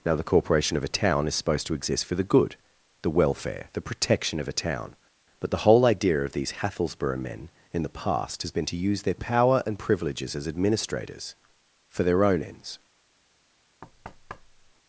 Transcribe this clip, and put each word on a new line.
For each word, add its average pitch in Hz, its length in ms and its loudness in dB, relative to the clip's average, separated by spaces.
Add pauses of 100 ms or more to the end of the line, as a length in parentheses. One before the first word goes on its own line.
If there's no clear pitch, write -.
Now, 82 100 4
the 76 80 -4
Corporation 82 540 2
of 67 60 -2
a 67 100 -6
town 76 340 0
is 73 80 -2
supposed - 320 -2
to 82 60 -2
exist 71 320 -4
for 90 100 -6
the 92 80 0
good, 135 320 2 (480)
the 92 60 0
welfare, 69 640 0
the - 80 -6
protection - 580 -2
of 73 80 -6
a 69 60 -6
town, 62 420 -6 (440)
but - 120 -4
the 92 120 -2
whole 117 220 8
idea 92 360 2
of 69 120 -4
these 69 200 -4
Hathelsborough 73 680 -4
men, 62 280 -10 (220)
in 85 120 -2
the 73 60 -4
past, - 540 -4
has 85 100 -8
been 82 140 -2
to - 100 -6
use 98 260 -2
their 113 120 0
power 123 520 2
and 107 120 -4
privileges 71 580 -2
as 73 120 -4
administrators, 82 880 -2 (540)
for - 140 -2
their 90 200 6
own 92 180 4
ends. - 400 -10 (2000)